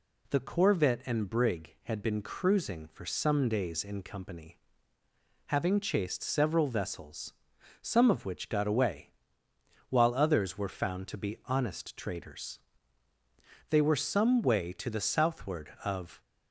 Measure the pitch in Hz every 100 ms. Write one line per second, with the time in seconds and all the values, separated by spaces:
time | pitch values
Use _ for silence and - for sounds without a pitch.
0 | _ _ _ 135 127 - 190 185 147 117
1 | - 117 98 113 123 85 80 _ - 110
2 | 110 107 101 - 185 202 - 82 78 -
3 | - - 151 147 127 107 90 82 98 101
4 | - 101 92 85 80 - _ _ _ _
5 | _ _ _ _ - 143 170 202 - 117
6 | 92 - - - 151 165 143 113 92 -
7 | 78 - - _ _ _ - - - 226
8 | 247 139 95 90 - 107 104 110 120 76
9 | - _ _ _ _ _ _ _ _ 127
10 | 120 123 151 135 95 - 98 - 101 92
11 | 95 98 101 110 - 131 123 - - -
12 | - 87 - - - - _ _ _ _
13 | _ _ _ _ _ - _ 156 147 147
14 | - 202 226 254 151 107 87 - - 107
15 | - - 160 156 - 85 76 - 104 95
16 | 87 - _ _ _